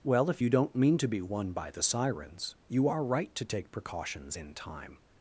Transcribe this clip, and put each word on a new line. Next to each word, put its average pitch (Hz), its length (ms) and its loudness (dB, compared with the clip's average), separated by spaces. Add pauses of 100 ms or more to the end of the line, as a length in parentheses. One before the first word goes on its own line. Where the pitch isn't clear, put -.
"Well, 131 260 4
if 170 120 -2
you 120 100 4
don't 131 260 4
mean 143 220 6
to 139 100 0
be 107 140 0
won 98 300 -2
by 80 200 -6
the 85 100 -6
sirens, 104 720 -2 (120)
you 131 200 2
are 156 160 0
right 127 320 -2
to - 80 -4
take 101 280 -4
precautions 80 680 -8
in 76 180 -10
time." - 460 -12 (220)